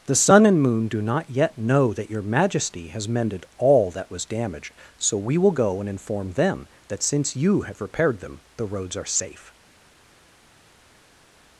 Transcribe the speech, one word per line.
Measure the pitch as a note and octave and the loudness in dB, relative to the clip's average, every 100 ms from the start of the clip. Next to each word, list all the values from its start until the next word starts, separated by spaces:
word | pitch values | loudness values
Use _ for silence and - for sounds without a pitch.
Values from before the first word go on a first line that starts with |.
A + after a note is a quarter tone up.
The | - | 0
Sun | C3+ - G3 G#3+ | 2 8 8 8
and | F3+ | 6
Moon | C3+ A2+ A2+ | 4 2 0
do | A2 | -2
not | G#2+ C3 - | 0 -2 -4
yet | B2+ D#3+ - | -2 -2 -2
know | A2+ C#3 B2+ | 2 4 2
that | G2+ G2+ | 0 -6
your | G#2+ | -6
Majesty | G2+ A#2+ F#3+ D3+ - F2+ E2 | -2 0 0 0 -4 -8 -10
has | A2+ G#2 | -8 -4
mended | A#2+ A2+ F#2+ - - | -2 -2 -6 -12 0
all | B2+ C#3 F#2+ | 4 4 4
that | F#2 - | -4 -10
was | F#2 | -10
damaged, | - A2 A2+ D2+ - - - _ | -8 -6 -6 -8 -14 -20 -20 _
so | - | -4
we | G#2 G#2 D#3+ | -2 -2 2
will | G3 | 2
go | D3 G#2+ F#2 | 2 -2 -2
and | G2+ | -6
inform | G2 - G#2 F#2+ | -8 -6 -6 -4
them | F2+ F#3 E2+ - - - | -2 -2 -2 -12 -20 -12
that | G2+ | -6
since | - D3 C#3 | -2 -2 -2
you | B2+ E3+ F3+ | -2 0 0
have | G#2 G2 | -2 -10
repaired | G2+ - D#3+ G#2 | -8 -2 -2 -2
them | C#2+ C#2 _ - | -12 -18 _ -10
the | |
roads | G#2+ G2+ F#2 F#2+ | -6 -6 -6 -8
are | |
safe." | - - - - - _ _ _ _ _ _ _ _ _ _ _ _ _ _ _ _ _ _ _ _ | -4 -6 -6 -14 -20 _ _ _ _ _ _ _ _ _ _ _ _ _ _ _ _ _ _ _ _